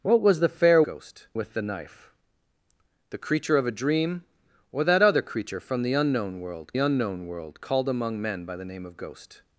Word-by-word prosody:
What 230 Hz, +3 st, +4 dB
was 200 Hz, -5 st, +5 dB
the 170 Hz, 0 st, +3 dB
fair 170 Hz, -2 st, +6 dB
ghost -, -, -8 dB
with -, -, -6 dB
the 110 Hz, -, -2 dB
knife? 105 Hz, -2 st, -10 dB, 1.0 s
The -, -, -9 dB
creature 155 Hz, 0 st, 0 dB
of 135 Hz, -3 st, +1 dB
a -, -, 0 dB
dream, 160 Hz, -, -1 dB, 0.5 s
or 145 Hz, +3 st, -1 dB
that 180 Hz, +3 st, +4 dB
other 210 Hz, -1 st, +6 dB
creature 110 Hz, -3 st, -7 dB
from 125 Hz, -2 st, -4 dB
the 125 Hz, +1 st, -1 dB
unknown 125 Hz, -11 st, -1 dB
world 90 Hz, +1 st, -11 dB
unknown 120 Hz, -11 st, -1 dB
world 85 Hz, -3 st, -11 dB
called 135 Hz, 0 st, -1 dB
among 115 Hz, -4 st, -3 dB
men 100 Hz, -5 st, -5 dB
by 90 Hz, -1 st, -8 dB
the 95 Hz, -, -10 dB
name 95 Hz, -1 st, -11 dB
of 90 Hz, -, -17 dB
ghost? -, -, -14 dB
125 Hz, 195 wpm, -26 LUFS, 95-155 Hz, 1.0 s, fair